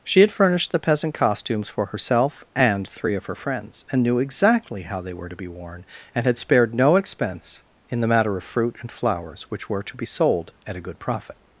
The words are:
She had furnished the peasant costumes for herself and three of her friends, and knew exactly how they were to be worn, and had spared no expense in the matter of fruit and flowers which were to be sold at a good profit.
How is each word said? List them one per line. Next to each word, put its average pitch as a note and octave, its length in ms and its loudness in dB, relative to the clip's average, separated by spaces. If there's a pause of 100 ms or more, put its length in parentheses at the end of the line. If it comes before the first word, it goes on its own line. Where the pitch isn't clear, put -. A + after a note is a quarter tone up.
She - 180 4
had G3+ 100 6
furnished F3+ 400 2
the E3 80 0
peasant D#3 340 0
costumes G#2+ 560 0
for G#2 180 -4
herself B2 560 0 (120)
and G#2 320 2
three - 280 -4
of F#2 100 -6
her F2+ 100 -8
friends, A2 560 -8
and C3 120 2
knew A#2+ 160 2
exactly C#3 640 2
how F#2 180 -6
they F2+ 120 -8
were F2 160 -10
to F2+ 60 -10
be F#2 120 -10
worn, F2 380 -12 (300)
and A#2+ 100 0
had B2 120 4
spared A#2+ 360 4
no C3 220 4
expense - 680 -4 (260)
in A#2+ 120 -2
the A2+ 60 0
matter A2 300 2
of F2+ 60 -6
fruit A#2 380 -2
and B2 100 -12
flowers E2+ 520 -4
which - 260 -10
were G2+ 140 -4
to - 140 -14
be A2 80 -6
sold G#2+ 480 0 (120)
at F#2 120 -8
a F2 40 -10
good F2 180 -12
profit. - 380 -6 (240)